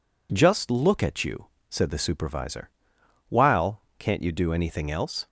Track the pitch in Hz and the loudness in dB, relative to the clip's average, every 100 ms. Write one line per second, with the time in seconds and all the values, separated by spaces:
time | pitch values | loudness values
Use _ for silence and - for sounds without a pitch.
0 | _ _ - 98 165 214 - 123 160 208 | _ _ -4 4 4 4 -2 2 2 2
1 | 85 - 73 - - _ _ - 80 80 | -2 -2 -8 -8 -14 _ _ -2 -2 -2
2 | - 80 76 71 64 - - _ _ _ | -4 -4 -4 -6 -8 -10 -14 _ _ _
3 | _ _ _ 113 143 104 90 110 _ _ | _ _ _ 4 4 4 0 -4 _ _
4 | - 101 87 82 85 85 82 - 76 78 | -4 -2 -2 0 0 0 -2 -4 -4 -4
5 | 147 - - | -4 -8 -10